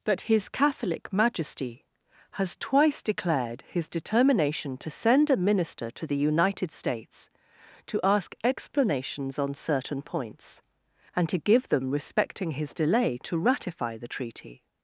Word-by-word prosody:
That 210 -3 +1
His 220 -3 +2
Catholic 255 - 0
Majesty 160 - -1 0.5
has 190 -3 -1
twice 290 +2 +3
declared 150 - -1
his 170 -3 -3
determination 165 - +2
to 150 - -7
send 255 - +4
a 270 - +5
minister 180 - 0
to 160 - -8
the 145 - -1
United 160 +5 +2
States 115 -6 -6 0.6
to - - -1
ask 200 0 +2
explanations 145 - -1
on 140 0 -1
certain 140 -1 -2
points 125 -6 -7 0.5
and 175 -2 +2
to 180 - 0
give 230 - +4
them 130 -1 +1
respecting 165 +4 -1
his 150 +1 -5
delay 160 - +2
to 170 - -2
ratify 165 - 0
the 120 - -10
treaty. 115 - -8
165 Hz, 140 wpm, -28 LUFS, 140-215 Hz, 0.6 s, a